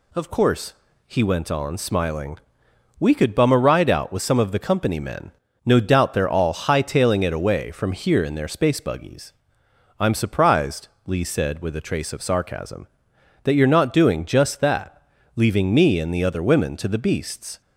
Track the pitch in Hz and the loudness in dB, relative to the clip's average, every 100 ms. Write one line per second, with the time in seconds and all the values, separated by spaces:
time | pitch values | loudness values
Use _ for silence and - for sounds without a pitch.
0 | _ 170 160 - 180 85 - _ _ _ | _ -10 -6 0 2 0 -8 _ _ _
1 | _ 131 101 90 78 80 71 85 - 95 | _ -2 0 0 -2 -6 -6 -8 -4 -2
2 | 82 76 71 78 _ _ _ _ _ _ | -2 -4 -8 -12 _ _ _ _ _ _
3 | 202 294 131 104 123 127 135 160 156 80 | 0 2 2 2 4 4 4 4 2 0
4 | 64 92 - 127 104 101 - 190 107 80 | -2 -6 0 2 2 -2 -2 -2 -2 -4
5 | 69 55 50 _ _ _ 117 123 101 135 | -6 -10 -14 _ _ _ 2 4 6 4
6 | 120 101 95 95 85 80 - 143 135 143 | 4 0 0 2 0 -2 0 0 2 2
7 | 123 101 92 80 95 90 58 - 98 95 | 2 2 0 0 0 -2 -4 -6 -6 -4
8 | 190 143 76 76 76 - 156 - - 64 | 0 0 0 -6 -8 -2 -2 -2 -6 -10
9 | - - - _ _ _ _ _ _ _ | -12 -18 -20 _ _ _ _ _ _ _
10 | 107 110 113 - 165 92 69 - - _ | -2 -2 -4 2 4 4 0 -8 -18 _
11 | - 92 85 - 76 76 82 76 - 82 | -6 -4 -4 -2 -4 -4 -8 -8 -6 -6
12 | 76 76 - 90 - 50 50 50 - _ | -6 -10 -4 -4 -4 -10 -12 -16 -18 _
13 | _ _ _ _ - 143 131 160 131 160 | _ _ _ _ 0 4 6 4 4 4
14 | 151 80 85 127 139 - 147 - - _ | 4 2 0 2 0 0 -2 -2 -6 _
15 | _ _ _ - 113 101 92 120 175 87 | _ _ _ 0 2 2 2 4 4 2
16 | 80 87 90 82 90 156 76 73 101 107 | -2 -2 -2 -2 0 0 0 -6 -6 -4
17 | 196 107 - - - - _ | -2 -4 -6 -14 -16 -18 _